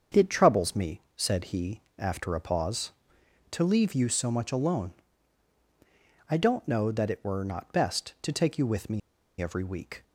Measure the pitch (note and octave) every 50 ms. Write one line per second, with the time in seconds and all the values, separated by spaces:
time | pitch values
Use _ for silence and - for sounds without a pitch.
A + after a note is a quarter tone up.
0 | _ _ - G3+ F#3+ F#3+ - - G3 E3+ G#2 G2 F2 - - G#2 F#2+ D#2+ - -
1 | _ _ _ - - - G#2 F2+ F2 - - F#2 F2 F2+ G#2+ - _ _ _ -
2 | G2+ F#2+ F2+ - - F#2 F2 E2 - - F2+ E2+ D#2+ F2 A2+ - - - _ _
3 | _ _ _ _ _ _ _ _ _ _ - - E3+ F3+ G#3 A3+ A3 F#3+ - C3+
4 | B2 A#2 - - - A#2+ A#2 A#2 A2+ - C#3 B2+ C3+ E3 F3+ B2+ F2+ E2+ E2 -
5 | _ _ _ _ _ _ _ _ _ _ _ _ _ _ _ _ _ _ _ _
6 | _ _ _ _ _ - D#3 E3+ F#3+ A3+ B3+ B3 - - A#2+ A2 G#2+ A2 A2 A2+
7 | G#2+ G#2 G2 - - G2+ F#2+ F#2+ F#2+ G2 F2 F2 - _ - F3+ C#3+ F#2 - -
8 | - - - _ - - D3 - E3+ D#3 - - C#3+ A#2 A2 G2 - - A2 G#2+
9 | - _ _ _ _ _ _ - F2 E2+ - F#2 F#2 F#2 F#2+ F2 - _ - -
10 | _ _